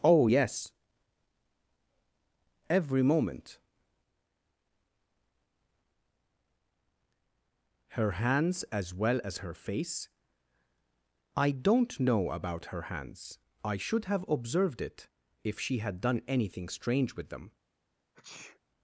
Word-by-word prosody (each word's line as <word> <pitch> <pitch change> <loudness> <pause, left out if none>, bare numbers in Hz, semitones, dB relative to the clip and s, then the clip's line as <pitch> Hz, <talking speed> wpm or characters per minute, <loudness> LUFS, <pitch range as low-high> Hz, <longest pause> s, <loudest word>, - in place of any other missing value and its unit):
"Oh, 160 -5 +9
yes 125 +2 +3 2.0
every 145 -7 +3
moment." 150 +4 +1 4.3
"Her 110 -2 0
hands 140 - +2
as 100 -4 -3
well 110 +7 +2
as 95 -3 -5
her - - -8
face?" - - -4 1.3
"I 140 0 +4
don't 220 - +3
know 120 -8 +3
about 85 -2 -5
her - - -7
hands. - - -9 0.3
I 105 -2 -1
should 225 - -1
have 195 -1 -1
observed 150 +2 +1
it - - -8 0.3
if 105 -1 -4
she 130 -3 -1
had 100 -4 -5
done 120 0 +1
anything 105 -9 -1
strange 125 0 0
with - - -9
them." - - -12
125 Hz, 95 wpm, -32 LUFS, 105-155 Hz, 4.3 s, Oh